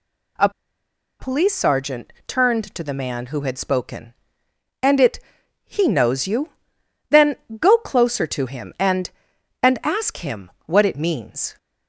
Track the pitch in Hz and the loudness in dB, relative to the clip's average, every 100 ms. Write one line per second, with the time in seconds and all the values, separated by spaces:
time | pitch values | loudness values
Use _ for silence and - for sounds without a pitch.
0 | _ _ _ - 202 _ _ _ _ _ | _ _ _ 0 0 _ _ _ _ _
1 | _ _ - 262 381 - 170 135 135 120 | _ _ -6 0 0 2 0 0 -2 -10
2 | - - - 254 247 233 202 - 147 139 | -10 -18 -8 0 2 0 -4 -8 -6 -4
3 | 131 120 123 147 151 127 - 131 - 107 | -4 -6 -6 -4 -4 -6 -2 -2 -2 -12
4 | 101 _ _ _ _ _ _ _ 269 277 | -14 _ _ _ _ _ _ _ 0 4
5 | 254 - _ _ _ _ _ - 359 156 | 2 2 _ _ _ _ _ 0 2 4
6 | 123 131 - 226 320 _ _ _ _ _ | 2 0 -2 -4 -4 _ _ _ _ _
7 | _ 302 240 - _ 220 349 453 - 254 | _ 4 4 0 _ 0 4 4 2 0
8 | 240 - 160 - 127 131 98 - 196 185 | 0 0 -4 -4 -6 -6 -12 -2 0 0
9 | 180 _ _ _ _ _ 254 254 294 392 | -4 _ _ _ _ _ 0 2 -2 -4
10 | - - 160 107 92 _ - 180 208 139 | -6 -8 -8 -8 -12 _ 0 2 2 0
11 | 165 143 92 - - - _ _ | -4 -4 -8 -10 -12 -12 _ _